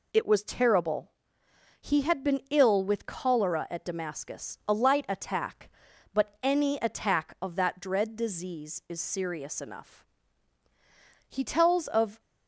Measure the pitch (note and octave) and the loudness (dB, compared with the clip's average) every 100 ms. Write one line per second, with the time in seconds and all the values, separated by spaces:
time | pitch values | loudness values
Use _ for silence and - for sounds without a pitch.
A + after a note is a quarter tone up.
0 | _ A3 G#3 G#3 - - B3 G3 E3+ C3 | _ 0 2 0 0 0 4 4 2 -6
1 | D3+ _ _ _ _ _ _ _ - C#4+ | -8 _ _ _ _ _ _ _ 0 0
2 | C#4 D4 C4+ C#4 _ D4 B3 G3 F#3+ G3+ | 2 0 2 -2 _ 6 6 6 2 -2
3 | - - B3+ B3 F#3+ D#3+ - E3+ - E3+ | -4 -4 0 2 2 0 -2 -6 -4 -6
4 | D#3+ - - - - - - G#3 B3+ C#4+ | -6 -8 -12 -12 -12 -10 -2 2 2 2
5 | C#4 F#3+ - F#3 A2 - - _ - - | -2 -8 -4 -4 -4 -10 -20 _ -20 -20
6 | _ G#3+ G#3+ _ C4 C#4+ C#4+ C#4+ A3 - | _ 0 0 _ 0 2 2 0 -4 -2
7 | G#3+ E3+ - - F#3 E3+ F3+ - F#3+ F#3+ | 0 0 -2 -10 -6 -2 -2 -2 -4 -2
8 | A3 A3 A#3 F3 F3+ E3 D3+ - _ E3+ | -2 -2 -4 -4 -8 -8 -10 -14 _ -10
9 | - F#3+ F#3 E3 C#3 - C3 G2 - - | -6 -6 -4 -6 -8 -10 -10 -12 -16 -20
10 | _ _ _ _ _ _ _ _ _ _ | _ _ _ _ _ _ _ _ _ _
11 | _ _ _ - C4 D#4 E4+ F4+ - A3 | _ _ _ -8 -4 4 4 4 2 0
12 | A3 G#3+ _ _ | 0 -4 _ _